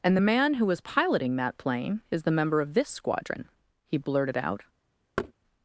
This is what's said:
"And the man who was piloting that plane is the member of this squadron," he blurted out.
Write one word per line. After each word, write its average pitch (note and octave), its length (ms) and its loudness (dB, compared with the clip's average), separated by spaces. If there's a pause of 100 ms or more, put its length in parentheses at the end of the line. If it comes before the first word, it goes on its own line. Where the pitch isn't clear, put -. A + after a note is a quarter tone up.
"And F#3 140 4
the F#3 40 4
man B3 360 4
who A#3 100 2
was F3+ 160 0
piloting F3+ 580 0
that B2+ 200 -2
plane C3+ 440 -4 (100)
is E3 120 -2
the E3 80 0
member D#3 300 2
of D3 120 -4
this B3+ 160 0
squadron," - 600 -6 (360)
he - 120 -4
blurted C#3 400 -2
out. B2+ 260 -4 (1000)